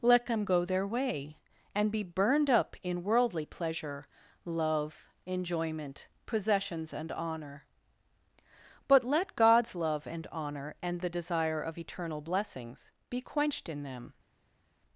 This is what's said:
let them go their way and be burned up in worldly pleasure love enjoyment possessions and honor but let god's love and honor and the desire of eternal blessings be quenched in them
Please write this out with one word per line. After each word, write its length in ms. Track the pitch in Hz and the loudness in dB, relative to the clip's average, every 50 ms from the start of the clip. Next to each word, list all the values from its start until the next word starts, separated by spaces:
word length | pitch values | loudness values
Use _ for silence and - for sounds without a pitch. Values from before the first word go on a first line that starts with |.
let 240 | - 240 240 240 247 | 6 6 6 6 4
them 200 | - 233 214 208 | 0 -2 -2 2
go 200 | 185 185 175 175 | 2 2 2 2
their 220 | 175 185 190 196 | 2 0 0 0
way 500 | 196 220 247 269 262 180 143 139 151 151 _ _ _ _ _ _ _ _ | 0 -2 -2 -2 -2 -2 -4 -6 -8 -12 _ _ _ _ _ _ _ _
and 160 | 208 214 214 | 0 0 2
be 120 | 196 214 202 | 0 -2 -4
burned 460 | 175 170 185 196 220 277 302 302 277 | -2 0 2 4 4 4 4 4 6
up 260 | 254 202 156 - - - | 4 4 4 2 -6 -6
in 220 | - 180 175 180 170 | -4 -2 -2 -2 0
worldly 420 | 196 220 240 247 226 180 165 151 | 2 4 4 4 4 0 -2 -4
pleasure 600 | _ - - 175 160 165 - - 147 143 143 143 _ _ _ - - _ _ _ | _ -6 -4 -2 -2 -2 -4 -6 -6 -8 -8 -10 _ _ _ -20 -20 _ _ _
love 640 | 175 165 165 160 156 156 151 151 156 - - - _ _ _ _ | -4 0 0 2 2 2 2 0 -2 -6 -16 -20 _ _ _ _
enjoyment 800 | 185 185 185 180 165 175 160 165 160 156 156 151 139 139 - - _ _ _ _ | -4 -2 -2 -2 -2 0 0 0 -2 -2 -4 -6 -6 -8 -12 -16 _ _ _ _
possessions 680 | - 226 220 180 214 208 196 - - 180 160 160 156 - | -4 -2 -2 2 2 2 2 2 -4 -4 -6 -6 -6 -6
and 180 | 131 160 160 | -6 -6 -6
honor 540 | - - 165 165 160 160 151 143 143 143 - _ _ _ _ _ _ _ _ _ _ _ _ _ _ _ _ _ - - - - - - _ | -4 -4 -4 -4 -4 -6 -8 -10 -12 -14 -16 _ _ _ _ _ _ _ _ _ _ _ _ _ _ _ _ _ -20 -20 -20 -20 -20 -20 _
but 160 | - 277 262 - | 4 4 6 6
let 320 | 247 285 311 - - _ | 4 0 0 0 -2 _
god's 400 | - 226 226 226 233 226 - - | 4 6 6 8 6 4 0 -4
love 320 | 175 165 160 151 151 - | -2 0 0 0 -2 -4
and 180 | - 151 165 160 - | -6 -8 -8 -8 -8
honor 420 | - 160 151 147 147 143 139 151 - _ | -6 -6 -6 -4 -4 -6 -8 -8 -10 _
and 180 | - 175 175 175 | -4 -4 -4 -2
the 100 | 175 175 | -4 -2
desire 520 | 165 175 170 - 180 165 160 160 160 156 | -2 -4 -4 -2 0 0 0 0 0 -2
of 160 | - 165 156 | -4 -4 -6
eternal 440 | 170 165 - - - 175 165 156 151 | -6 -10 -10 -8 -8 -6 -4 -6 -6
blessings 680 | 151 160 175 196 214 - - 131 120 117 135 - - - _ _ _ _ | -4 -2 -2 -2 -2 -4 -8 -10 -10 -10 -12 -14 -20 -20 _ _ _ _
be 120 | 247 254 | -6 -6
quenched 480 | 254 - - 294 294 302 277 - - - | -6 -4 -2 0 0 0 -2 -4 -6 -8
in 140 | 151 147 143 | -6 -6 -6
them 300 | 139 131 123 120 - - _ _ _ _ _ _ _ _ _ _ _ _ _ _ _ _ | -8 -8 -10 -12 -14 -16 _ _ _ _ _ _ _ _ _ _ _ _ _ _ _ _